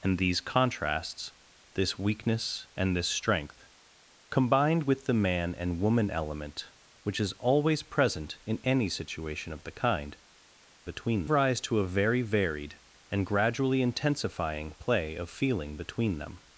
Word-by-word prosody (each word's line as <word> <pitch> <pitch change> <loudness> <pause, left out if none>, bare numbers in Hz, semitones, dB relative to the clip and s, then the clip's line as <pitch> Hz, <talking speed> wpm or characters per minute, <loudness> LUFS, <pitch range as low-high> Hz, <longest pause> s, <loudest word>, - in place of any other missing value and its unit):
And 95 -1 +2
these 90 -1 +2
contrasts 130 -1 0 0.4
this 95 -1 0
weakness 110 +3 -1
and 95 -1 +1
this 85 -1 +1
strength 75 -3 0 0.6
combined 140 +5 +4
with 135 -1 +1
the 130 - +2
man 90 -5 +2
and 90 0 -3
woman 110 0 +3
element 75 -3 -6 0.3
which 105 -1 -2
is 100 -4 0
always 150 +4 +3
present 115 - 0
in 110 +1 -2
any 130 -4 +3
situation 80 -3 -5
of - - -13
the - - -10
kind, 75 0 -1 0.7
between 115 -4 -2
rise 135 -5 +4
to 115 -4 +1
a 100 - +1
very 100 +7 +2
varied 95 -10 -1 0.3
and 100 -1 +1
gradually 115 +7 +2
intensifying 90 - -1
play 90 -11 0
of 85 0 -7
feeling 90 - -2
between 105 +1 -2
them. 75 - -11
105 Hz, 140 wpm, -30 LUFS, 85-125 Hz, 0.7 s, combined